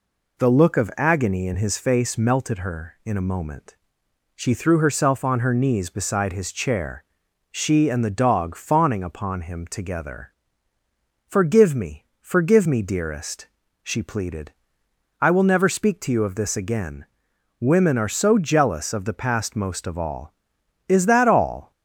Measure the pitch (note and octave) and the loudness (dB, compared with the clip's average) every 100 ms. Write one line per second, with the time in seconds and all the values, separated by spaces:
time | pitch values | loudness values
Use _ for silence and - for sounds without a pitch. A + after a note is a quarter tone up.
0 | _ _ _ _ B2+ B2+ E3 - G2+ - | _ _ _ _ 2 6 4 4 -2 -2
1 | D3 E3 A2+ F#2 F#2 F2+ G#2+ - C3 B2 | 0 2 0 0 -2 -2 -2 -2 0 0
2 | A#2+ - A2+ C3 - G2 F#2 E2 D#2+ _ | 0 0 0 0 -2 -6 -6 -8 -12 _
3 | A2 G2+ F#2 F#2 D2+ C#2+ - _ _ _ | -6 -4 -2 -4 -6 -10 -16 _ _ _
4 | _ _ _ - - A#2+ D#3+ E3 D#3 - | _ _ _ -6 -4 0 2 2 2 2
5 | C#3+ C3 C3+ B2 B2+ A#2+ C3+ A2+ F2 - | 0 0 -2 0 0 0 0 0 -4 -6
6 | - G2+ G2+ F#2 F2+ - - G#2+ C#2+ B1+ | -4 -2 -2 -4 -8 -6 -4 -2 -4 -12
7 | _ _ _ _ _ - - D3+ D3+ A#2+ | _ _ _ _ _ -8 0 2 2 0
8 | A2 G2 B2+ G2+ E2+ - - D#3 D#3+ G#2 | -2 2 2 2 0 -10 0 2 2 0
9 | F2+ - G2 F#2 E2+ E2+ E2+ - F#2 F2 | -6 -8 -6 -6 -8 -10 -10 -10 -8 -8
10 | D2 A#1+ - _ _ _ _ _ _ _ | -8 -14 -18 _ _ _ _ _ _ _
11 | _ _ _ G3+ E3 A3 G#3 C3+ E2 D2 | _ _ _ 0 4 6 6 4 -6 -10
12 | _ _ - F3+ E3 A3 E3+ B2 G2 F#2 | _ _ -2 0 4 4 4 -2 -2 -4
13 | D#2+ D2 - - - _ _ _ - A#2 | -4 -8 -12 -14 -18 _ _ _ -8 -6
14 | - G#2+ F2+ D#2 D2+ _ _ _ _ _ | -6 -6 -6 -8 -14 _ _ _ _ _
15 | _ _ F#3 F#3 F#3+ F#3 F#3 - G#3+ F3+ | _ _ 2 4 4 4 2 2 -2 -2
16 | - A#2 G#2 F#2+ G#2 A2 G2 A2+ E2 C#2+ | -2 0 0 -2 -4 -4 -4 -4 -4 -10
17 | - _ _ _ _ _ A#2+ F3+ F3+ B2 | -18 _ _ _ _ _ 2 4 4 2
18 | G#2+ - G3+ A3+ D3 D3+ C3 D#2 - A2 | -2 0 2 2 2 2 2 0 -6 -6
19 | F#2+ - B2+ A#2 - G#2+ F#2+ F2 F#2+ E2+ | -6 -4 -2 -2 -4 -4 -4 -6 -8 -6
20 | D#2+ C2 C2+ _ _ _ _ _ - F#3+ | -6 -8 -14 _ _ _ _ _ 0 2
21 | F#3 A#3 B3 E3 D2 B1 - _ | 4 4 4 4 2 -6 -16 _